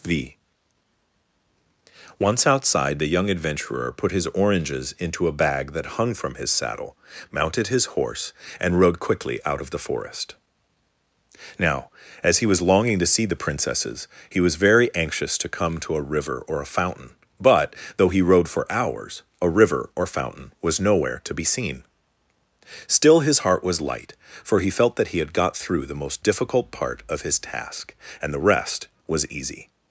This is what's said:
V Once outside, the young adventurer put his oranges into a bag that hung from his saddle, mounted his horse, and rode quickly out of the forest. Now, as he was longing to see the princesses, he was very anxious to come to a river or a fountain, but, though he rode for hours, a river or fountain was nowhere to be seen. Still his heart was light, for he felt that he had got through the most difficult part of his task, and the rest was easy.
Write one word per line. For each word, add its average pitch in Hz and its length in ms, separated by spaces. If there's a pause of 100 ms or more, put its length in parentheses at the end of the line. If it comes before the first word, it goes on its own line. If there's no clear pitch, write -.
V 73 320 (1800)
Once 107 300
outside, 73 500
the 76 100
young 87 220
adventurer 73 680
put - 160
his 92 160
oranges 78 720
into 87 300
a 82 40
bag 71 420
that 78 240
hung 117 180
from - 200
his 62 140
saddle, - 480 (340)
mounted 80 360
his 127 180
horse, - 480 (260)
and 90 200
rode 87 200
quickly - 460
out 71 160
of 71 80
the 82 80
forest. - 560 (1300)
Now, 71 300 (340)
as - 160
he 117 80
was 92 160
longing 101 360
to 85 60
see 113 200
the 92 100
princesses, - 720 (220)
he - 100
was 87 160
very 107 400
anxious 80 440
to - 100
come 82 300
to 80 160
a 76 60
river 71 460
or 78 140
a 71 40
fountain, 90 460 (280)
but, 90 360 (220)
though 95 120
he 92 140
rode 87 260
for - 220
hours, 98 500 (180)
a 90 100
river 82 460
or 90 120
fountain 67 440 (100)
was 82 180
nowhere 87 460
to - 80
be 82 100
seen. 76 400 (1040)
Still 156 320
his 147 200
heart - 240
was 85 180
light, 65 320 (300)
for 98 180
he 92 80
felt 120 260
that - 140
he 87 100
had 76 140
got 90 240
through 76 280
the 71 100
most 71 280
difficult 104 480
part 64 380
of 78 120
his 71 160
task, - 560 (280)
and 76 120
the 71 60
rest 87 480 (200)
was 80 220
easy. - 420 (180)